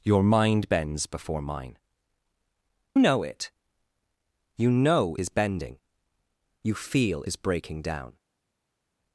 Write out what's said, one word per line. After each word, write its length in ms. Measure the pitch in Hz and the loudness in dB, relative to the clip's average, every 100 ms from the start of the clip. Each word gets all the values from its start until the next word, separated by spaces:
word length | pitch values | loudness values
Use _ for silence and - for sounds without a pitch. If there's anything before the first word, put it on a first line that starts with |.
Your 200 | 107 101 | 4 4
mind 440 | 98 110 110 107 95 | 6 4 4 2 2
bends 360 | 87 76 76 - | 0 0 -6 -6
before 360 | 73 - 78 | -10 -8 -6
mine. 360 | 71 71 64 57 _ _ _ _ _ _ _ _ _ _ _ 269 | -6 -8 -12 -18 _ _ _ _ _ _ _ _ _ _ _ 2
Know 240 | 226 131 | 4 2
it! 280 | 73 - - _ _ _ _ _ _ _ _ _ _ | -2 -10 -14 _ _ _ _ _ _ _ _ _ _
You 160 | - 120 | -2 2
know 460 | 123 139 165 92 80 | 4 4 2 0 -4
is 120 | 90 | -4
bending. 480 | - 104 95 67 65 _ _ _ _ _ _ _ _ | -2 -2 -2 -8 -14 _ _ _ _ _ _ _ _
You 140 | 110 104 | -6 -6
feel 500 | - 139 113 78 - | -2 0 0 -2 -8
is 80 | |
breaking 480 | - 95 87 - 80 | -6 -2 -4 -4 -8
down!" 300 | 80 76 62 _ _ _ _ _ _ _ _ _ _ | -6 -8 -10 _ _ _ _ _ _ _ _ _ _